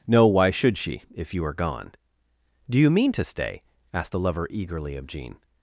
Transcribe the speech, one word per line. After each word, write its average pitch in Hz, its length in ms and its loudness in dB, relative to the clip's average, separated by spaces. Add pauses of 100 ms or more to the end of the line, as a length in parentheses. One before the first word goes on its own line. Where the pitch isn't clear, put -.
"No, 117 180 8
why 95 240 6
should 104 300 2
she 64 240 -8 (100)
if - 180 -10
you 85 140 -4
are 73 80 -4
gone?" 67 380 -6 (760)
"Do 123 120 0
you 147 100 6
mean 226 220 2
to 104 120 -2
stay?" - 380 -8 (320)
asked 87 220 -4
the 95 60 -2
lover 85 300 -2
eagerly 82 460 -8
of 67 120 -12
Jean. 62 320 -12 (240)